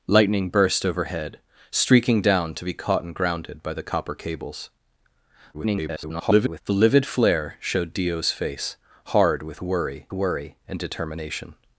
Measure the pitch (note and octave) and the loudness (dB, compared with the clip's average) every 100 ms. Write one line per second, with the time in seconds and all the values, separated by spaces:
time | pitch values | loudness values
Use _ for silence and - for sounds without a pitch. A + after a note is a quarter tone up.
0 | - G#2 G2+ G#2 F#2 G#2 F#2+ - F#2+ F2 | 6 4 6 2 2 2 2 2 -2 -2
1 | E2 F2 D2+ - _ _ _ - - B2 | -4 -4 -6 -10 _ _ _ -4 6 6
2 | A#2 A2+ G2+ F#2 E2 D#2 F2+ E2+ - F#2+ | 6 2 4 2 0 -4 -8 -6 -2 -2
3 | E2 E2 F2+ E2+ D#2+ D2+ - D#2+ - D#2+ | -2 -2 -2 -2 -8 -10 -8 -6 -4 -4
4 | D#2 D2+ - D#2 C2 - - _ _ _ | -4 -8 -6 -6 -8 -10 -16 _ _ _
5 | _ _ _ _ - - A2 G2+ D#2+ D#2+ | _ _ _ _ -16 -6 -2 -2 -2 -6
6 | D#2 E2 - G#2+ A2 F2+ - G2 A2 C#3 | -6 -6 4 4 4 -4 -2 4 6 4
7 | - - A2 E2 D2+ - - F#2 E2+ F#2+ | 2 2 2 2 -4 -8 -4 -2 -2 -2
8 | F2+ E2 D#2+ - D#2+ C#2 - - _ _ | -2 -2 -4 -4 -6 -6 -10 -10 _ _
9 | - G#2 F#2 D2+ D#2 D2+ F#2 F#2 D2 C#2 | 0 4 4 2 -6 -8 -2 -2 -2 -6
10 | - F#2+ F#2+ D2+ C#2+ _ - F2+ E2+ - | -10 -2 -2 -2 -6 _ -10 -6 -6 -6
11 | D#2+ D#2+ D#2 - D#2 - _ | -6 -6 -8 -8 -12 -18 _